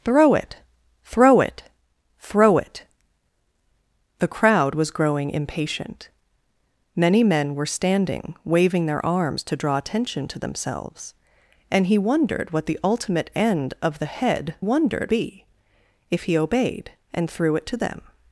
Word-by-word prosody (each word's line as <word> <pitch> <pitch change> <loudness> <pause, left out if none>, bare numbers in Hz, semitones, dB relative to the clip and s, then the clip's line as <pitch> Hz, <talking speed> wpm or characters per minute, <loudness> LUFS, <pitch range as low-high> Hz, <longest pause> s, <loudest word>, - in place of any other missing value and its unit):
"Throw 295 +6 +6
it! - - -2 0.5
Throw 255 +2 +7
it! - - -4 0.5
Throw 215 +1 +5
it!" - - -6 1.3
The - - 0
crowd 215 -11 +3
was 155 0 -1
growing 150 -3 -1
impatient. 150 +1 -6 0.9
Many 175 +7 +4
men 150 -9 +2
were 145 +1 -4
standing, 185 -1 -1
waving 175 0 +2
their 150 -1 -3
arms 170 -4 -1
to 155 - -4
draw 140 -1 -1
attention 220 - -4
to - - -10
themselves, - - -8 0.6
and 190 -1 +2
he 215 +2 +4
wondered 240 - 0
what 155 -1 -2
the 160 0 -4
ultimate 190 -5 -1
end 190 -11 0
of 160 -1 -2
the 150 - -5
head 215 - -2
wondered 235 +1 0
be, 220 -3 -3 0.6
if 175 0 -2
he 170 -4 +1
obeyed 235 +11 -2 0.2
and 170 -2 -3
threw 160 -3 0
it - - -5
to 245 - -5
them. - - -5
175 Hz, 140 wpm, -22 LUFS, 155-220 Hz, 1.3 s, Throw